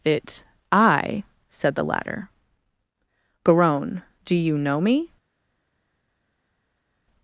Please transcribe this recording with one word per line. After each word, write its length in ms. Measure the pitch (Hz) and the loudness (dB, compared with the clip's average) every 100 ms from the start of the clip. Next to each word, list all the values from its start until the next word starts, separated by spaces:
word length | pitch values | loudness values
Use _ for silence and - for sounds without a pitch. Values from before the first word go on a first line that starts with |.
"It 400 | 156 147 - - - _ _ | 0 -2 -4 -20 -20 _ _
I," 520 | 190 220 147 - 208 - _ _ | 4 4 2 -2 -8 -12 _ _
said 260 | - 147 | -4 -2
the 80 | 143 | -2
latter; 460 | 151 - - - 190 _ _ _ _ _ _ _ _ _ _ _ | -4 -4 -6 -12 -14 _ _ _ _ _ _ _ _ _ _ _
"Garrone: 600 | - 170 175 143 - 180 - _ | 2 4 4 0 -4 -10 -14 _
do 100 | - | -2
you 220 | 175 160 151 | -2 0 -2
know 240 | 143 143 | -2 -2
me?" 300 | 196 269 330 _ _ _ _ _ _ _ _ _ _ _ _ _ _ _ _ _ _ _ _ _ | 0 0 -4 _ _ _ _ _ _ _ _ _ _ _ _ _ _ _ _ _ _ _ _ _